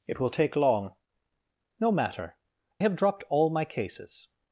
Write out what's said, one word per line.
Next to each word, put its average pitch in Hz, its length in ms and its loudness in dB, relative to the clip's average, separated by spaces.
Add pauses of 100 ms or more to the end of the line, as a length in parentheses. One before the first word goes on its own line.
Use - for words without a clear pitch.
"It - 120 -6
will 127 100 0
take - 260 0
long." 113 400 2 (840)
"No 226 120 2
matter! 104 460 -2 (420)
have 202 160 2
dropped 196 340 0
all 156 200 2
my 160 160 -2
cases. - 640 -8 (220)